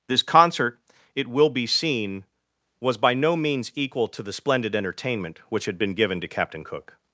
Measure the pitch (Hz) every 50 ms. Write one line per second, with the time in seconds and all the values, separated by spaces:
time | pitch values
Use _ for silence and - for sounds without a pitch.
0 | _ - 127 120 - - - 165 170 170 170 - 131 117 - _ _ _ _ _
1 | _ _ _ 139 135 123 120 139 151 151 127 131 120 110 - - - 160 135 113
2 | 104 98 98 95 95 _ _ _ _ _ _ _ _ _ _ _ 120 127 123 104
3 | - 123 123 131 143 160 170 165 156 151 143 131 113 - _ 147 139 131 - 131
4 | 113 104 - - 110 101 95 - _ 139 131 127 113 107 104 107 98 92 87 -
5 | - 131 120 107 90 85 82 - - _ 110 104 - 107 95 85 107 98 92 95
6 | 110 95 92 90 82 - - 101 85 - - 78 78 - - 73 - - - _
7 | _ _